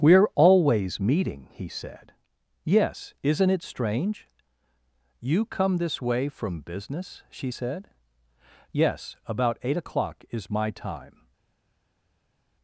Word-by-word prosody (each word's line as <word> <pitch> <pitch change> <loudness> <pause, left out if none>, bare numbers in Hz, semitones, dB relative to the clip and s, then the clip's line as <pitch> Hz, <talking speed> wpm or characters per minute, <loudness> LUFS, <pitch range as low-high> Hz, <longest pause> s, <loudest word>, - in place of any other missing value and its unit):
"We're 185 +7 +9
always 145 - +6
meeting," 100 - 0
he - - -9
said. - - -11 0.5
"Yes, - - +2
isn't 155 +7 +3
it 190 -3 +2
strange?... 125 - -3 0.9
You 155 - +1
come 190 -4 0
this 170 -5 -2
way 120 +3 0
from 95 - -6
business?" 100 - -8
she 130 -2 -6
said. 125 +10 -6 0.8
"Yes; - - 0
about 115 +1 0
eight 135 +4 0
o'clock 175 - -3
is 110 -4 -7
my 110 +1 0
time." 85 - -10
135 Hz, 115 wpm, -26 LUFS, 110-175 Hz, 0.9 s, We're